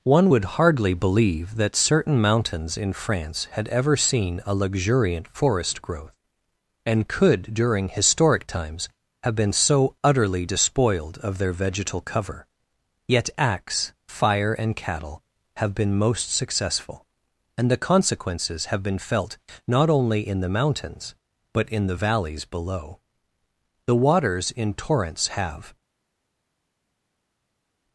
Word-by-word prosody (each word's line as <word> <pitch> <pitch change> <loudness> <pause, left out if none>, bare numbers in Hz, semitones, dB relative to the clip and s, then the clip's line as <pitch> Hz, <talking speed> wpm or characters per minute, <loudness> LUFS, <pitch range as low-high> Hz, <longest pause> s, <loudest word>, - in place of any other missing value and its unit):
One 160 +9 +6
would 100 - +2
hardly 140 - +4
believe 95 0 0
that 105 -2 0
certain 150 -4 +4
mountains 105 -7 0
in 100 -3 -3
France 85 -5 -4
had 110 0 -4
ever 130 +5 +2
seen 100 -9 +1
a 100 - -2
luxuriant 100 -1 0
forest - - -1
growth, - - -11 0.7
and 110 -2 +1
could 110 - +2
during 110 -4 0
historic 130 +10 +4
times 85 -1 -7 0.4
have 125 -2 0
been 110 -3 0
so 135 +3 +4
utterly 105 -11 +3
despoiled 90 - +1
of 100 -4 -6
their 95 -2 -2
vegetal 95 +1 -3
cover. - - -6 0.6
Yet - - +2
axe, - - -1
fire 105 +1 +1
and 110 -1 -3
cattle - - -8 0.3
have 105 -3 -2
been 100 -1 -1
most 110 0 0
successful, - - -2 0.5
and 125 +2 +1
the 125 - +3
consequences 85 - 0
have 105 -4 -4
been 95 -2 -3
felt - - -4 0.3
not 140 +7 +3
only 115 -8 +2
in 95 -2 -3
the 90 - -3
mountains, 135 +8 -3 0.4
but 110 -1 -1
in 105 -3 -2
the 90 -1 -3
valleys 90 -6 -2
below. 90 -1 -8 0.9
The 120 - +3
waters 120 - +3
in 110 -5 -4
torrents 105 - -1
have - - -7
105 Hz, 130 wpm, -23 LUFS, 95-120 Hz, 0.9 s, One